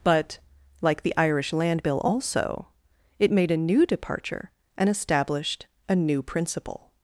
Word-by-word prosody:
But, 160 -4 +2 0.4
like 150 - +1
the - - -1
Irish 155 -2 +2
Land 165 0 0
Bill 140 -3 0
also, 255 +7 -1 0.5
it 205 0 +5
made 180 -4 +4
a 165 - +3
new 185 - +4
departure - - -5 0.3
and 190 +1 +3
established 150 -7 -1 0.2
a 190 - +3
new 150 -6 +1
principle. 165 +3 -6
165 Hz, 145 wpm, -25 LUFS, 150-190 Hz, 0.5 s, it